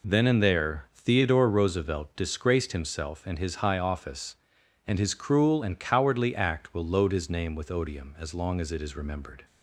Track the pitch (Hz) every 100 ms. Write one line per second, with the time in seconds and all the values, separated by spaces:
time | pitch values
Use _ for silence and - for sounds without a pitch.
0 | 95 104 123 120 101 87 78 78 - _
1 | - 123 131 131 123 104 101 90 73 76
2 | 76 - 87 - 123 131 123 90 78 -
3 | 73 76 - 78 92 - 104 92 92 90
4 | - 73 - - _ _ _ _ - 95
5 | 101 - - 143 151 156 107 90 - 123
6 | 139 123 120 101 90 80 - 85 82 95
7 | 98 95 80 85 82 78 76 90 78 73
8 | 69 76 80 87 90 90 80 80 73 71
9 | 73 73 69 - - _